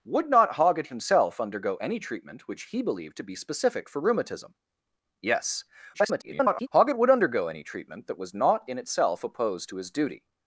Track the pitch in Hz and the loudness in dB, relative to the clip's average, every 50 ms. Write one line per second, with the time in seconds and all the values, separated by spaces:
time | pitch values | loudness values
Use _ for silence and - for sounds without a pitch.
0 | _ 110 151 285 330 294 269 233 220 - - - 160 180 175 165 139 - 131 113 | _ 0 0 0 0 4 6 6 6 4 4 4 4 4 4 2 -4 -6 -8 -10
1 | - - 196 170 107 87 - - 117 104 101 104 95 104 95 - 107 147 226 226 | 0 4 4 4 4 4 0 -4 -6 -4 -4 -4 -2 -2 -2 -2 -4 -4 -4 -4
2 | - - 123 - _ 73 80 - - - - - - - - 247 254 190 113 90 | -4 -8 -8 -8 _ -14 -18 -16 -10 -10 -10 -10 -10 -6 -6 -2 -2 -2 -2 -2
3 | 80 78 _ - - 95 92 - - - 151 - - 247 - 98 - - - 143 | -6 -10 _ -12 -12 -10 -12 -12 -8 -8 -4 0 0 0 0 0 -8 -6 -8 -2
4 | 151 214 240 190 - - 92 78 - - _ _ _ _ _ _ _ _ _ _ | 0 2 2 0 -2 -4 -8 -12 -12 -18 _ _ _ _ _ _ _ _ _ _
5 | _ _ _ _ - 104 117 - - - - - - _ _ - - - - - | _ _ _ _ -2 0 0 0 0 -6 -8 -8 -10 _ _ -20 -20 -20 0 0
6 | 208 - 185 - - - - - 277 220 - - 240 - - 160 220 269 277 226 | 2 2 2 -4 -4 -8 -2 0 2 2 2 0 -4 2 4 4 6 6 4 4
7 | 233 247 262 254 202 139 120 107 87 82 80 78 - - - 92 - - 78 104 | 6 6 6 6 4 2 2 0 0 0 -4 -8 -12 -10 -10 -10 -10 -10 -14 -14
8 | - - 95 80 92 90 92 101 127 160 214 220 - 127 127 127 120 - - - | -10 -10 -8 -8 -8 -10 -2 2 2 2 2 2 -2 -8 -10 -10 -8 -6 0 0
9 | 147 92 87 - - 113 _ - 120 107 95 85 - - 98 95 92 87 _ 143 | 2 0 0 -2 -6 -10 _ -2 -2 -2 -2 -4 -8 -10 -10 -10 -10 -6 _ -2
10 | 151 120 71 - _ _ _ _ _ | -2 -2 -4 -10 _ _ _ _ _